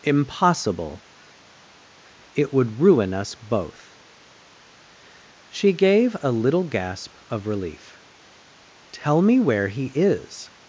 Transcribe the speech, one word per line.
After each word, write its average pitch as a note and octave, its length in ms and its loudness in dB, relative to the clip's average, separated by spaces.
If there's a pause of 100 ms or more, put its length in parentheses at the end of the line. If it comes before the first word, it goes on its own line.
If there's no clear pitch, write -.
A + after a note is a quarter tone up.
"Impossible. C#3 1000 0 (1300)
It D3 180 -2
would A#2+ 280 0
ruin B2 320 4
us G2 220 -6
both." G#2+ 640 -6 (1500)
She - 220 2
gave G3+ 520 2
a C3+ 80 0
little C3 320 2
gasp F#2+ 520 -8 (140)
of G#2 180 -6
relief. F#2+ 500 -8 (960)
"Tell D3+ 280 0
me A3+ 200 4
where A2 260 2
he A#2 200 -6
is." D3 680 -4 (160)